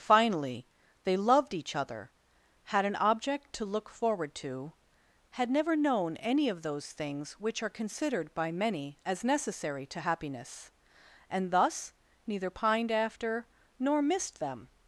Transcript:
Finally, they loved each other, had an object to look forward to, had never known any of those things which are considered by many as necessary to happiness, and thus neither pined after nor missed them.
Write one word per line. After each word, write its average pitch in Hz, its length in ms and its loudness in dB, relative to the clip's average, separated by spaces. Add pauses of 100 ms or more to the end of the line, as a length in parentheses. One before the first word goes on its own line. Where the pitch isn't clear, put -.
Finally, 170 640 4 (380)
they 185 120 2
loved 247 380 4
each 160 220 -6
other, 123 360 -6 (520)
had 196 220 2
an 202 100 0
object 226 580 0
to - 100 -8
look 208 240 -4
forward 190 460 -2
to, 135 400 -8 (560)
had 247 200 -2
never 311 260 2
known 233 420 2
any 269 320 2
of 175 140 -4
those 147 280 -4
things 143 420 -6
which 220 280 -4
are 220 80 -4
considered 220 640 -4
by 165 180 -2
many 170 540 -2
as 185 180 -2
necessary 185 600 -2
to 165 160 -10
happiness, 147 720 -6 (580)
and 185 220 -2
thus 196 420 2 (360)
neither 190 200 -2
pined 226 440 0
after 226 520 -2 (320)
nor 285 240 2
missed 320 380 0
them. 131 300 -6 (180)